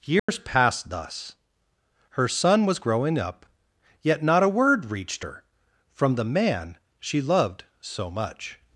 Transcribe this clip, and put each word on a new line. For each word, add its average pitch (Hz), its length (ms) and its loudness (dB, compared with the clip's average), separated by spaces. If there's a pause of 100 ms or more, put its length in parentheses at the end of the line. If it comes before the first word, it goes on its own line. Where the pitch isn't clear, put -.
Years - 360 0
passed - 500 2
thus; 82 460 -10 (760)
her 127 160 0
son 208 380 4
was 190 140 0
growing 127 420 0
up, 90 260 -6 (560)
yet 151 220 0
not 165 220 4
a 196 100 2
word 240 360 2
reached 95 340 -6
her - 200 -12 (480)
from 135 260 2
the 117 80 -2
man 110 520 -2 (220)
she - 200 -4
loved 135 460 0 (160)
so 90 300 -8
much. - 480 -8 (160)